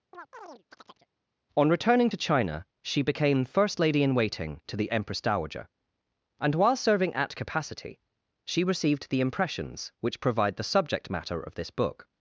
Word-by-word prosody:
On 145 0 +6
returning 235 +8 +5
to 205 -3 -4
China, 105 - 0 0.2
she 145 - 0
became 140 -2 +2
First 195 +6 +1
Lady 155 -3 +4
in 135 -1 +3
Waiting 85 - -1
to - - -8
the 105 +1 -3
Empress 110 -3 -2
Dowager, - - -3 0.7
and 150 0 +1
while 200 +10 +5
serving 205 -8 +2
at 140 +1 -2
capacity 160 -3 -6 0.4
she 170 - 0
received 160 -6 0
the 130 -1 0
impressions 130 - -3
which 120 - -3
provide 110 -6 +1
the 110 - -5
subject 195 - 0
matter - - -5
of - - -13
this - - -7
book. 485 -1 -4
145 Hz, 150 wpm, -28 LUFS, 120-185 Hz, 0.7 s, On